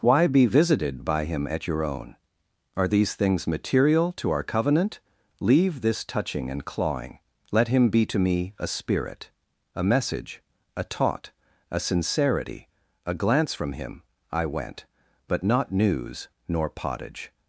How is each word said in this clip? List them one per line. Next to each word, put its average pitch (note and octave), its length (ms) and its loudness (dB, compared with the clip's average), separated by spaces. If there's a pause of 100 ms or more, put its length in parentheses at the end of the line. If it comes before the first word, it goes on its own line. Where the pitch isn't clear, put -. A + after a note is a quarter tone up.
Why C3+ 240 6
be C3 220 6
visited F#2+ 580 2
by D#2 200 0
him D2+ 200 -2
at D2+ 220 -4
your D#2+ 160 -2
own? B1 320 -6 (600)
Are F#2+ 120 0
these G#2 260 2
things G2 320 0
material D3+ 680 2
to - 180 -4
our D2+ 100 0
covenant? C#3+ 580 0 (400)
Leave D3 420 2
this A2 220 0
touching D2 460 -4
and C#2 160 -6
clawing. C2+ 540 -4 (320)
Let A2+ 160 2
him B2 220 4
be A2+ 180 4
to - 100 -2
me F#2 400 0
a - 80 -4
spirit. C2+ 640 -4 (460)
A F2+ 80 -2
message, G2 580 -2 (340)
a F#2+ 80 -4
taught, - 460 -2 (400)
a F2+ 100 -2
sincerity, F2 880 -2 (380)
a F2 80 -4
glance B2 400 0
from C#2+ 220 -4
him, C2 300 -10 (280)
I E2 140 0
went, C#2 400 -6 (420)
but F2 160 0
not A#2+ 260 2
news, D#2+ 600 0 (180)
nor D#2+ 220 0
pottage. - 640 -8 (140)